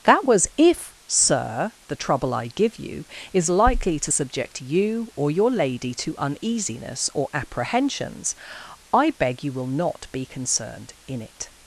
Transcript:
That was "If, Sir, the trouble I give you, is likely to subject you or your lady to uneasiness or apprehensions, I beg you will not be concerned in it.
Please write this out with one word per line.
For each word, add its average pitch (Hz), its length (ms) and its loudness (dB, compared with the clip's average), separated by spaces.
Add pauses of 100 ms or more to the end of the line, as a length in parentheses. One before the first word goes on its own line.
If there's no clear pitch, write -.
That 311 220 6
was 226 320 4
"If, 330 400 4 (100)
Sir, 123 640 0 (160)
the 143 80 -4
trouble 135 380 0
I 117 220 -4
give 226 220 2
you, - 260 -10 (300)
is 180 160 2
likely 185 500 4
to - 120 -4
subject - 520 -4
you 208 540 0
or 147 140 0
your 196 200 2
lady 131 440 -2
to - 240 -6
uneasiness 147 960 -4
or 139 200 0
apprehensions, - 1000 -2 (560)
I 285 180 4
beg 127 320 -2
you 143 100 -4
will 127 140 -6
not 147 460 -2
be 131 120 -4
concerned 117 680 -6 (140)
in 131 120 -6
it. - 300 -14 (160)